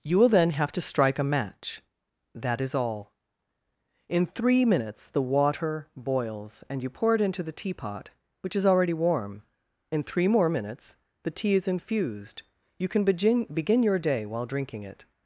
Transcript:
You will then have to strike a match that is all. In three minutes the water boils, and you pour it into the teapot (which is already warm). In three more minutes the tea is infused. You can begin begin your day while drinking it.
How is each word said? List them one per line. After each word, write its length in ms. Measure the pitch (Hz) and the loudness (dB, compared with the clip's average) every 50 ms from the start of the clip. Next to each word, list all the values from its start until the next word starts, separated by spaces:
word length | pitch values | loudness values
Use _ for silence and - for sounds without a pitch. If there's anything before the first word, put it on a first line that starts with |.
| _ | _
You 140 | 147 175 | 2 4
will 120 | 190 233 247 | 6 6 6
then 220 | 220 185 165 170 | 6 6 4 4
have 200 | 147 143 151 143 | 2 0 -2 -2
to 100 | - 185 | -2 -6
strike 380 | - - - - 139 135 135 - | -8 -2 2 2 2 2 2 0
a 40 | 139 | -2
match 600 | 139 143 139 110 95 - _ - - - - _ _ _ _ _ _ _ _ _ _ _ | 0 0 0 -2 -4 -8 _ -12 -12 -12 -12 _ _ _ _ _ _ _ _ _ _ _
that 280 | 117 113 123 120 113 | -6 -4 -4 -2 -2
is 120 | 135 131 - | -4 -4 -2
all. 380 | 135 123 117 110 107 101 _ _ _ _ _ _ _ _ _ _ _ _ _ _ _ _ _ _ _ _ - | -2 -2 -2 -4 -6 -10 _ _ _ _ _ _ _ _ _ _ _ _ _ _ _ _ _ _ _ _ -2
In 160 | 170 175 180 | 0 0 0
three 400 | - _ - 220 247 254 254 254 | 0 _ 0 2 4 4 4 4
minutes 400 | 233 196 139 113 107 107 - - | 4 4 2 0 -4 -10 -14 -20
the 160 | - - 143 | -4 -2 -2
water 680 | 135 127 135 143 143 143 147 - 165 156 156 156 147 _ _ | 0 2 2 2 2 2 0 -2 -4 -6 -6 -6 -10 _ _
boils, 680 | 135 117 135 131 131 120 110 110 104 104 113 - - - | -10 -4 -2 -2 0 -2 -2 -6 -8 -10 -12 -16 -20 -12
and 140 | _ 139 131 | _ -8 -6
you 80 | 123 127 | -6 -6
pour 240 | - - 226 226 226 | -4 0 0 2 2
it 80 | 214 | 2
into 220 | 208 196 185 - 165 | 2 0 0 -4 -8
the 80 | 160 | -8
teapot 580 | 156 - - 190 180 - - 104 104 - - - _ _ _ _ _ _ | -10 -8 -6 -6 -6 -6 -6 -8 -8 -8 -12 -16 _ _ _ _ _ _
(which 140 | - 185 - | -10 -4 -2
is 100 | 202 190 | 2 4
already 280 | 196 185 185 180 170 170 | 4 4 4 4 2 0
warm). 500 | 160 165 175 170 127 101 101 101 113 - _ _ _ _ _ _ _ _ _ | 0 0 0 0 0 -2 -6 -10 -14 -18 _ _ _ _ _ _ _ _ _
In 120 | - 151 143 | -4 -4 -4
three 240 | - - 185 175 | -2 0 2 2
more 220 | 190 226 220 175 160 | 4 4 4 4 2
minutes 480 | 170 127 104 104 120 - - - - _ _ _ _ _ | 2 -2 -4 -6 -10 -10 -14 -20 -20 _ _ _ _ _
the 80 | _ 170 | _ -8
tea 240 | 160 - - 208 196 | -6 -2 0 2 2
is 140 | 190 185 | 2 2
infused. 760 | 190 185 180 - - 220 220 185 127 104 104 101 - - - - _ _ _ _ _ _ _ | 0 -4 -4 -4 -4 -2 -2 -2 -2 -4 -8 -12 -14 -18 -18 -20 _ _ _ _ _ _ _
You 80 | 180 | -6
can 160 | 185 - 220 202 | 0 0 2 2
begin 400 | 196 190 170 196 214 240 240 220 | 2 2 4 2 2 4 2 0
begin 400 | - 151 156 156 202 220 254 240 | -2 -4 -4 0 2 2 4 4
your 160 | 214 196 180 | 2 0 0
day 260 | 156 160 135 117 107 | 0 0 -2 -2 -2
while 220 | 104 113 117 123 | -4 -6 -6 -6
drinking 340 | 117 135 139 135 - - 107 | -4 -4 -6 -4 -6 -8 -10
it. 240 | 101 98 98 - - _ _ _ _ | -10 -12 -14 -16 -20 _ _ _ _